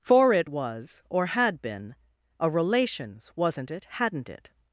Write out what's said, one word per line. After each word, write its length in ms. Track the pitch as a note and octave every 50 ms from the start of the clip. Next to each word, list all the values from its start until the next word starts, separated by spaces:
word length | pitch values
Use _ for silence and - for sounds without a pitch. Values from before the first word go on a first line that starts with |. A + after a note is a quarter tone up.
For 320 | _ - B3 B3+ C4 C4 G#3+
it 160 | F3 E3
was, 560 | D3+ C#3+ D3 C3+ A#2 A2+ A2+ A#2 - - - _ _
or 180 | - F3+ F3+
had 340 | E3+ - A#3+ B3 A3+ F3+ C#3+
been, 360 | - A2+ G#2 G2+ G2+ G2+ B2+ _ _ _ _ _ _ _ _ _
a 100 | D#3+ E3
relations, 840 | D3+ E3+ E3 F3+ A3+ B3 B3+ A#3 - - C3 G#2+ G2 A2 - - _
wasn't 360 | - F3 E3 D#3 D3 C3 B2
it, 140 | D#3 F#3+ -
hadn't 440 | - - - B3 A3 F#3 C#3+ B2 -
it? 200 | D#2 - _ - _ _ _ _